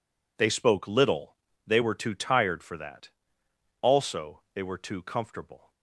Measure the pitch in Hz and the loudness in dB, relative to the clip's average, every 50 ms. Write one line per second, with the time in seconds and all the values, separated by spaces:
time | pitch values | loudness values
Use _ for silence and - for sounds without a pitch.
0 | _ _ _ _ _ _ _ - 113 110 - - - 123 104 92 - 101 101 123 | _ _ _ _ _ _ _ 0 0 0 0 2 4 2 2 2 0 -2 2 4
1 | 135 113 87 73 71 - _ _ _ _ _ _ _ - 110 117 120 113 101 - | 4 4 2 -2 -4 -14 _ _ _ _ _ _ _ 2 2 2 2 2 -4 -4
2 | - 120 101 _ - - 131 127 110 92 85 80 - - 90 78 76 73 65 - | -6 -6 -6 _ -2 0 2 2 2 2 -2 -6 -10 -16 -14 -12 -12 -14 -16 -18
3 | - - _ _ _ _ _ _ _ _ _ _ _ _ _ _ - 120 139 143 | -20 -20 _ _ _ _ _ _ _ _ _ _ _ _ _ _ 4 4 4 4
4 | 135 - - 87 78 76 82 _ _ _ _ 98 95 92 92 90 - - 104 92 | 2 -2 -8 -8 -8 -10 -16 _ _ _ _ -8 -6 -6 -8 -10 -8 -10 -10 -10
5 | 87 - - 123 113 - - - 80 _ 69 65 _ _ _ _ | -10 -6 -6 -6 -6 -6 -12 -14 -14 _ -20 -20 _ _ _ _